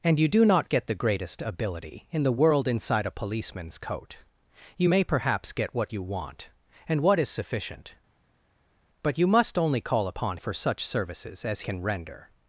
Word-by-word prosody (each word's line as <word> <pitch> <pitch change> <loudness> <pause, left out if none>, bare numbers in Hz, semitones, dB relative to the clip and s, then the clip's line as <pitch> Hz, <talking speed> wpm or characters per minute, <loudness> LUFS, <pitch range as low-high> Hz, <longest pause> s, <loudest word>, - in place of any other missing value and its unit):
And 165 -2 +4
you 155 - +6
do 220 +6 +6
not 185 -7 +5
get - - +1
the 110 - -1
greatest 95 -5 -1
ability 85 -5 -7
in 155 -3 0
the 135 - +3
world 145 +2 +4
inside 110 -3 +1
a 100 - -3
policeman's 100 -5 -5
coat. - - -9 0.6
You 180 0 +4
may 190 +2 +5
perhaps 140 - 0
get - - -3
what - - -2
you 100 -3 -5
want, 90 -4 -8 0.4
and 160 -3 +1
what 195 +3 +5
is 145 -8 +2
sufficient, - - -3 1.1
but 150 -1 -1
you 175 - +5
must 225 +2 +4
only 155 -8 +2
call 110 -5 0
upon 90 - -4
for - - -6
such - - 0
services - - -3
as - - 0
can 95 -3 -4
render. 95 -5 -6
125 Hz, 185 wpm, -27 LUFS, 100-160 Hz, 1.1 s, you